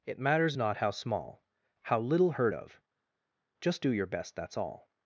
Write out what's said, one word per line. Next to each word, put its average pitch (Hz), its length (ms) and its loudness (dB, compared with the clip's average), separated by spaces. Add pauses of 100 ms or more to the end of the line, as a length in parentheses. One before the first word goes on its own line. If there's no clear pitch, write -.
It 104 140 -8
matters 147 380 2
not 110 220 0
how 107 120 2
small, 92 520 -6 (400)
How 117 180 2
little 165 320 4
heard 117 220 2
of; - 300 -10 (760)
Just - 220 -2
do 135 100 2
your 101 140 2
best 87 300 -6
that's 85 220 -8
all. - 340 -8 (140)